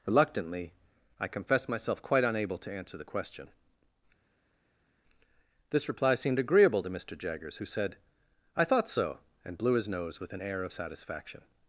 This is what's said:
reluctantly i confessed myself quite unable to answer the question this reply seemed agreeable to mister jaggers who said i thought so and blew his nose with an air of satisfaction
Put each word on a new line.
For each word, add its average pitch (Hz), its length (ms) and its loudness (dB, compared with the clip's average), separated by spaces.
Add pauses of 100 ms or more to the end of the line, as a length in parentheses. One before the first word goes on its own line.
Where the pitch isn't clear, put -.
reluctantly 90 680 2 (460)
i 110 80 -2
confessed 107 420 0
myself 113 320 -2
quite 135 220 4
unable 107 360 0
to - 140 -8
answer 92 240 -8
the 76 80 -10
question - 440 -6 (2250)
this - 180 0
reply 131 280 2
seemed 131 220 0
agreeable 135 440 6
to 92 80 -6
mister 90 260 -8
jaggers 78 420 -6
who 101 100 -6
said 98 300 -4 (600)
i 170 80 4
thought 240 240 2
so 85 320 -2 (240)
and 90 120 -10
blew 117 180 2
his 107 140 2
nose 87 300 -4
with 90 140 -10
an 95 100 -8
air 95 240 -4
of 90 100 -8
satisfaction - 680 -10 (280)